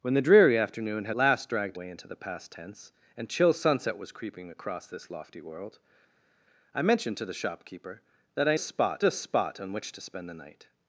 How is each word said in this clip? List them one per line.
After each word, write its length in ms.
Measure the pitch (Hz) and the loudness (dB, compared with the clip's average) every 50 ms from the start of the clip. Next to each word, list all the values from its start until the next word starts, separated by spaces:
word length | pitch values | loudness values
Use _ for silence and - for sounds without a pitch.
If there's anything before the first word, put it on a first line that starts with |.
When 140 | - 123 131 | 0 2 2
the 60 | 135 | 2
dreary 360 | 127 147 196 214 190 143 117 | 6 8 10 10 10 10 6
afternoon 480 | 113 110 98 - 113 113 107 107 107 98 | 4 2 0 -2 -6 -4 -4 -4 -4 -4
had 100 | 110 104 | -4 0
last 320 | 117 135 139 131 - - - | 2 4 4 4 2 -2 -4
dragged 300 | 120 107 101 95 92 | -4 -2 -2 -4 -6
way 160 | 90 90 90 | -10 -10 -10
into 160 | 90 87 - | -12 -14 -14
the 100 | 92 95 | -16 -16
past 360 | _ - 98 90 87 - - | _ -10 -10 -10 -10 -12 -16
tense 400 | - - 82 90 107 - - - _ _ _ _ _ | -16 -14 -14 -14 -16 -18 -20 -20 _ _ _ _ _
and 120 | - 117 - | -12 -10 -8
chill 220 | - - 175 170 | 2 4 4 4
sunset 460 | 156 - - 160 143 123 - 117 110 | 4 4 2 2 2 2 0 -4 -4
was 140 | 101 98 - | -4 -12 -14
creeping 400 | - - 117 104 - 90 90 87 | -12 -10 -10 -10 -10 -10 -14 -14
across 340 | 80 - - 107 92 87 - | -16 -10 -8 -8 -8 -8 -10
this 240 | - 90 85 - _ | -10 -12 -14 -12 _
lofty 320 | 90 80 76 - - 87 | -12 -12 -12 -14 -16 -16
world, 380 | 76 80 80 82 98 110 - _ _ _ _ _ _ _ _ _ _ _ _ _ _ _ _ _ _ _ _ | -14 -12 -12 -10 -12 -12 -14 _ _ _ _ _ _ _ _ _ _ _ _ _ _ _ _ _ _ _ _
I 80 | 127 | -2
mentioned 360 | 147 196 233 226 - 117 101 | 2 2 0 0 0 -6 -6
to 80 | - 113 | -6 -6
the 80 | 90 85 | -8 -6
shopkeeper 680 | - - 98 85 - _ - 95 87 - 85 98 107 _ _ _ _ _ _ _ | -6 -6 -6 -6 -6 _ -16 -16 -14 -14 -14 -16 -16 _ _ _ _ _ _ _
that 120 | - 143 | -2 0
I 80 | 151 151 | 0 0
spot 500 | 151 - - - - 120 98 80 - - | 0 -2 -6 0 0 0 0 2 2 0
a 60 | 185 | 0
spot 500 | - - - - - 120 95 82 - - | 0 0 -8 0 0 0 0 0 -6 -10
on 100 | 98 95 | -10 -8
which 220 | 98 110 - - - | -8 -8 -8 -10 -14
to 80 | 98 | -14
spend 280 | - - - 95 87 87 | -16 -12 -12 -12 -12 -12
the 60 | 85 | -14
night. 320 | 80 76 76 - _ - _ _ _ _ | -14 -16 -18 -20 _ -20 _ _ _ _